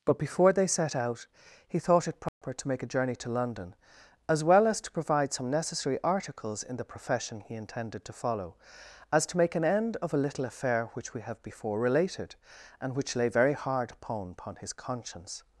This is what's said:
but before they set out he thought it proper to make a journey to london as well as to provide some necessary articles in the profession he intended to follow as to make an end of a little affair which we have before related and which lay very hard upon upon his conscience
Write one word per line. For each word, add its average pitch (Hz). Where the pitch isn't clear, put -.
but 147
before 180
they 190
set 160
out 120
he 175
thought 175
it 160
proper -
to -
make 131
a 120
journey 127
to -
london 117
as 156
well 185
as 220
to -
provide 147
some 127
necessary 151
articles 151
in 127
the -
profession 113
he -
intended 110
to 113
follow 95
as 151
to -
make 170
an 165
end 214
of -
a 143
little 139
affair 117
which -
we 117
have 110
before 107
related 127
and 131
which 139
lay 120
very 127
hard 131
upon 101
upon -
his -
conscience -